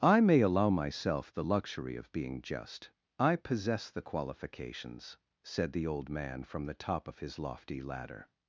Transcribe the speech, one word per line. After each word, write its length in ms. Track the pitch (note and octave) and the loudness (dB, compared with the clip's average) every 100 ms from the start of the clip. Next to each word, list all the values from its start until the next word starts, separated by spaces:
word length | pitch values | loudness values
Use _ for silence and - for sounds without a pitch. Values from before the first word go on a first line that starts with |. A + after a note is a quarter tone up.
"I 160 | D#3 A3 | 8 8
may 220 | G#3+ D3+ | 10 8
allow 300 | G2+ F2+ G#2 | 8 6 6
myself 600 | F2+ D2 - - D2 - | 4 2 -2 0 0 -2
the 120 | - | -4
luxury 560 | D#2+ G2+ - - C2 A#1+ | 0 0 0 -8 -6 -8
of 140 | - | -8
being 280 | E2 C2 C2 | -6 -6 -8
just, 480 | - B1 A1+ - - _ _ - | -6 -8 -8 -16 -18 _ _ 0
I 160 | C#3 E3+ | 0 0
possess 540 | - A#2+ G2+ A2 - | -2 -2 0 -2 -4
the 120 | - | -12
qualifications," 1160 | - E2 C2+ B1+ - - B1 A#1+ B1 A#1+ - - _ _ | -6 -4 -4 -8 -12 -10 -10 -10 -12 -12 -16 -20 _ _
said 300 | - - E2 | -8 -2 -2
the 120 | E2+ D#2+ | 0 -2
old 220 | D2 C#2 | -4 -4
man 380 | D2+ C#2 C2 C2+ | -6 -6 -8 -8
from 220 | E2 D2 | -6 -6
the 120 | D2+ | -8
top 300 | - E2 - | -4 -4 -6
of 100 | - | -12
his 180 | D2 - | -12 -8
lofty 440 | D2 A#1+ - C#2+ | -8 -8 -10 -8
ladder. 480 | C2+ C2 B1 A1 - _ | -8 -10 -10 -16 -18 _